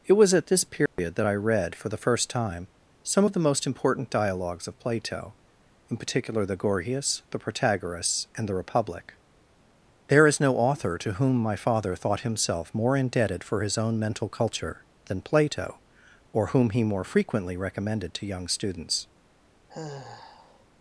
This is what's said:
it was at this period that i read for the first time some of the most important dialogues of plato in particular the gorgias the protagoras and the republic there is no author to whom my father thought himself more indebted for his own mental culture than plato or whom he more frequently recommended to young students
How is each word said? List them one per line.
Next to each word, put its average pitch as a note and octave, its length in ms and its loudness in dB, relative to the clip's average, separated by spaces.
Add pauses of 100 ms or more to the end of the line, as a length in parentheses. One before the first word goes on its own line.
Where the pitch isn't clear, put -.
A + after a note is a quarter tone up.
it F3+ 80 6
was G3+ 200 8
at E3 140 2
this F#3 160 4
period F2+ 520 -2
that G#2+ 120 2
i G#2 100 2
read G2+ 400 0
for - 140 -8
the C3 80 -4
first - 340 0
time F#2+ 380 -6 (340)
some - 220 2
of G3+ 100 2
the F#3 60 -2
most D3 280 2
important C3 440 0
dialogues F#2 580 -2
of - 100 -14
plato F#2 580 -6 (520)
in A#2+ 80 -4
particular A2+ 480 -2
the F#2+ 120 -2
gorgias G#2+ 760 -2
the - 80 -6
protagoras F#2+ 880 -2 (100)
and A2+ 100 -4
the F#2+ 80 -2
republic F#2 600 -4 (920)
there D3+ 200 8
is C#3+ 120 2
no C3 180 4
author A#2 400 0
to A2 160 -4
whom C3 240 2
my A2 180 0
father G2+ 400 0
thought G2+ 260 -2
himself G#2 520 -4
more B2 240 2
indebted A#2 460 0
for G2+ 180 -2
his G#2 160 -2
own A2+ 200 0
mental G#2+ 300 -2
culture - 580 -4 (200)
than F#2+ 160 -4
plato D3+ 580 0 (540)
or A2 140 2
whom A#2+ 240 4
he A#2 120 2
more G2 220 0
frequently F#2+ 500 0
recommended G2 600 -4
to G#2 120 -8
young F2+ 200 -6
students - 600 -4 (1700)